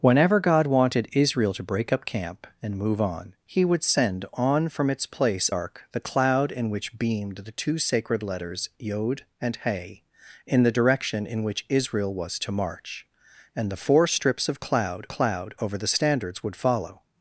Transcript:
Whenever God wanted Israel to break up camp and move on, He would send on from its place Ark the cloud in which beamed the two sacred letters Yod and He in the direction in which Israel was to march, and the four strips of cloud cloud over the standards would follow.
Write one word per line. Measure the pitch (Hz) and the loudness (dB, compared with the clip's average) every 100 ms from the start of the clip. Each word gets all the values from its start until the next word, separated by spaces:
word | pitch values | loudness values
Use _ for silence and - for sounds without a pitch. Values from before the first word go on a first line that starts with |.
Whenever | 127 131 175 208 | 6 6 6 4
God | 175 160 | 4 4
wanted | 147 135 127 123 107 | 4 4 4 2 0
Israel | 139 143 - 104 | 0 2 2 0
to | 92 | 0
break | 90 98 113 | -2 -2 0
up | 131 | -2
camp | - 107 85 92 - _ | -2 -6 -6 -8 -18 _
and | 107 | -6
move | 98 107 104 | -2 0 0
on, | 101 82 95 _ | 0 -2 -10 _
He | _ - 180 | _ 0 2
would | 170 | 0
send | - - 117 92 - | 0 0 0 -2 -8
on | - 127 147 160 | -2 2 2 0
from | - 139 | 0 -2
its | 135 - | -2 -8
place | - 127 95 - | 0 0 0 -2
Ark | 92 85 - - | -2 -6 -12 -10
the | 123 | -8
cloud | - 139 131 131 139 | -2 2 2 2 0
in | 127 113 | -2 -4
which | 104 - 110 | -4 -6 -4
beamed | 117 107 101 95 | -2 -2 -4 -8
the | 101 | -12
two | - - 156 | -6 -4 -2
sacred | - 117 - 113 | 0 -2 0 -4
letters | 104 92 87 90 - _ | -2 -6 -6 -8 -10 _
Yod | 104 104 110 139 - _ | -6 -2 -2 -4 -8 _
and | 120 117 | -6 -2
He | 120 98 90 95 _ _ - - - | -4 -4 -8 -18 _ _ -20 -20 2
in | 131 | 6
the | 120 | 6
direction | 117 120 131 - 110 104 | 6 4 2 -2 -4 -4
in | 113 | -2
which | 107 101 - | -2 -4 -2
Israel | 135 127 107 98 | -2 0 -2 -2
was | 95 85 - | -2 -6 -6
to | - | -4
march, | 101 92 87 - - - _ _ - _ - | -2 -2 -6 -14 -16 -18 _ _ -20 _ -6
and | 104 | -4
the | 98 | -4
four | - 143 170 | 4 4 4
strips | - 139 - - | 2 0 0 -4
of | 139 | -6
cloud | - 127 95 90 - | 0 0 0 -6 -12
cloud | - 123 92 95 - | -2 0 0 -8 -6
over | 107 98 | -4 -2
the | 107 | -2
standards | - 151 139 90 90 | 0 2 0 -2 -6
would | 104 - | -8 -2
follow. | 131 120 85 95 _ _ | 0 0 -4 -14 _ _